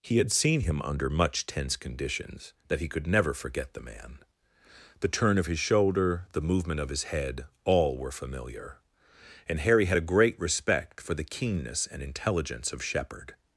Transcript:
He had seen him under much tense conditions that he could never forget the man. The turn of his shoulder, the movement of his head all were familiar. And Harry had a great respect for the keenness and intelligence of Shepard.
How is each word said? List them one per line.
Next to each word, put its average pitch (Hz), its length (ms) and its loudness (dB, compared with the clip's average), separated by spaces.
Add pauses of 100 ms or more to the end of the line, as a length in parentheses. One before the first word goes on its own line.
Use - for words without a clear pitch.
He 117 160 2
had 110 140 4
seen 156 300 4
him 80 200 0
under 67 280 -2
much 80 360 2
tense 67 320 -4
conditions - 760 -8 (160)
that 82 100 0
he 85 80 -4
could 76 180 -4
never 87 280 2
forget 65 400 -8
the 60 80 -12
man. 60 380 -16 (800)
The 101 60 0
turn 101 300 4
of 87 100 2
his 82 120 -2
shoulder, 95 760 2
the 71 80 -2
movement 82 380 0
of 71 100 -4
his 67 140 -4
head 67 420 -6 (200)
all 80 320 4
were 65 140 -8
familiar. 64 680 -12 (680)
And 82 120 -2
Harry 107 260 6
had 90 120 2
a - 60 4
great 101 380 4
respect - 600 -2
for - 140 -6
the 73 100 -4
keenness 85 640 -4
and 69 140 -10
intelligence 69 720 -4
of 62 100 -8
Shepard. - 520 -6 (200)